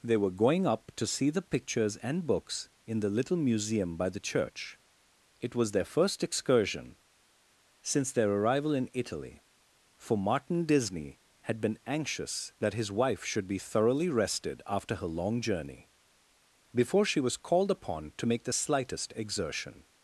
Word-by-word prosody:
They 115 -1 +3
were 100 -2 +2
going 150 - +4
up 110 -7 0
to - - -2
see 135 +5 +2
the 195 +5 -1
pictures 120 - -1
and 160 - -3
books - - -1 0.2
in 110 -1 -2
the 105 - +1
little 130 - +1
museum 110 - +1
by 90 +1 0
the 100 +2 -8
church. - - -3 0.6
It 120 0 -6
was 115 -3 +1
their - - +2
first - - +2
excursion, - - +2 0.9
since 140 -3 +1
their 105 -5 +3
arrival 125 +9 +3
in 130 -3 0
Italy, 125 -1 -7 0.5
for 115 - -1
Martin 140 - 0
Disney 100 - +1 0.2
had 110 -1 -4
been 110 -1 -1
anxious 150 +1 -3
that 105 -1 0
his 110 -2 -2
wife 125 +7 +1
should 105 -4 -2
be 95 0 -3
thoroughly 120 - +2
rested - - 0
after - - -3
her - - -6
long 95 +8 -2
journey, 80 - -4 0.8
before 155 - +5
she 190 - +3
was 125 -4 +1
called 185 +4 +2
upon 80 - -4
to - - -4
make 115 0 +1
the 125 - -3
slightest 135 +2 0
exertion. 105 -3 -4
115 Hz, 160 wpm, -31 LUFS, 100-140 Hz, 0.9 s, before